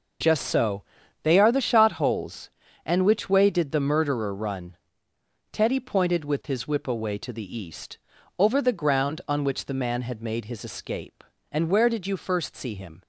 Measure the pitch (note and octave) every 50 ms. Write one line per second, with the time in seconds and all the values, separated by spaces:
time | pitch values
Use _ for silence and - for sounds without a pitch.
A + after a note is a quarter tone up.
0 | _ _ _ _ - D#3+ D#3+ - - - - D3 A#2 G#2+ G2+ G2+ _ _ _ _
1 | _ _ _ _ _ D#3 E3 F#3+ G3+ A3+ A#3 C4+ - - - A3+ A3 A3 F3 -
2 | D#3 C3 A2 F2+ E2 E2+ - - - - _ _ _ _ _ _ _ - E3+ F#3
3 | F#3 G3 A3 - - - F#3+ F#3+ G3+ G3+ D#3 F3 D#3+ C#3 D3 D3+ C#3 C#3+ D3 D#3
4 | D#3+ D3 C3+ A#2 G#2+ G2+ G2 G2 G#2+ G#2 G2 F#2 F2 F2 E2+ _ _ _ _ _
5 | _ _ _ _ _ _ _ _ _ _ - - G#3+ A#3 C4 C4 - - - G3
6 | F3+ F3 F3 E3+ D3 C#3+ D3 C3+ _ - C3+ B2 - - D3 C#3+ _ - B2 A2+
7 | A2 G#2+ G#2 G2+ - - A2 A#2 G#2 F2 G2+ A#2 G2 E2 - - - - - _
8 | _ _ _ - _ _ _ - F#3+ G#3+ A#3 C#4 A#3+ B3+ A3 E3+ D3+ D3 C#3 C3+
9 | C3+ C#3+ D#3 - - - D3 D3 C#3+ C#3 C3 - - - C3+ C3 B2+ A#2+ A#2+ B2
10 | B2 B2 B2 G#2+ A2+ A2+ A2 A#2 G#2+ G#2 A#2+ G#2+ - A2 - - - - G#2+ F2+
11 | - - _ _ - _ _ _ _ _ - D3+ E3 D#3+ F#3 G#3+ A#3 A#3+ A3+ G#3+
12 | E3 F#3+ G3 - - - F#3 F3 - - _ - - B2 G#2+ F#2+ G2 E2+ D#2+ G2
13 | _